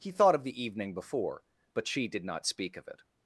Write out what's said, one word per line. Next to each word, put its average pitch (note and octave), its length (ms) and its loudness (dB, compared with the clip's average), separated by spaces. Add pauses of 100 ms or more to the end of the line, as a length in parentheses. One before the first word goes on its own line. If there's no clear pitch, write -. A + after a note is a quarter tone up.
He G3+ 100 -8
thought F#3+ 220 8
of C#3+ 100 2
the B2+ 200 -6
evening G2+ 320 -4
before, F2 480 -2 (320)
but - 120 0
she - 200 -2
did F#2+ 180 -4
not F2+ 220 -4
speak F#2 280 -4
of - 120 -14
it. - 160 -14 (220)